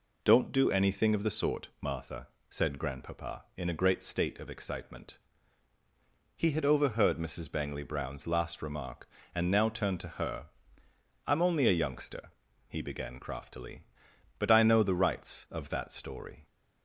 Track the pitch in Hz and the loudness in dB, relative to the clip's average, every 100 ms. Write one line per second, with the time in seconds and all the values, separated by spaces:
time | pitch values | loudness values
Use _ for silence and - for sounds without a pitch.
0 | _ _ - 120 123 135 135 95 98 - | _ _ 6 6 6 0 2 4 2 2
1 | 107 107 104 - 78 62 - _ 71 65 | 0 2 0 0 -2 -2 -8 _ -6 -6
2 | - 60 64 _ _ - 80 69 76 65 | -6 -10 -10 _ _ -2 -2 0 -4 -4
3 | - 71 62 55 _ - 87 80 92 95 | -12 -10 -8 -10 _ -6 -4 2 2 2
4 | - - 80 - 71 69 - 69 - - | -2 -2 -2 -4 -12 -10 -6 -6 -8 -16
5 | - - _ _ _ _ _ _ _ _ | -16 -20 _ _ _ _ _ _ _ _
6 | _ _ _ _ 170 143 143 147 143 107 | _ _ _ _ 0 2 4 4 4 4
7 | 98 78 80 - 78 78 73 73 69 73 | 4 4 -4 -4 -4 -2 -2 -4 -4 -4
8 | 67 71 80 85 85 - 76 73 64 58 | -4 -6 0 0 0 -4 -6 -6 -6 -10
9 | - - - 87 87 98 110 110 101 92 | -18 -20 -8 -2 2 4 2 0 -2 -2
10 | 85 - 76 57 - _ _ - _ _ | -6 -6 -4 -4 -12 _ _ -20 _ _
11 | _ _ - 147 180 170 120 85 73 64 | _ _ -4 0 2 4 4 4 0 -2
12 | - - - _ _ _ _ 82 71 67 | -8 -10 -12 _ _ _ _ -6 -6 -6
13 | 62 64 - 62 - 65 60 53 - _ | -8 -10 -8 -8 -8 -12 -12 -12 -18 _
14 | - _ _ _ 98 110 110 113 98 90 | -20 _ _ _ 4 6 8 6 4 4
15 | 90 65 - - - 82 73 71 58 - | 2 2 -8 -10 -8 -8 -4 -6 -6 -10
16 | 76 64 50 - - _ _ _ | -8 -10 -12 -16 -20 _ _ _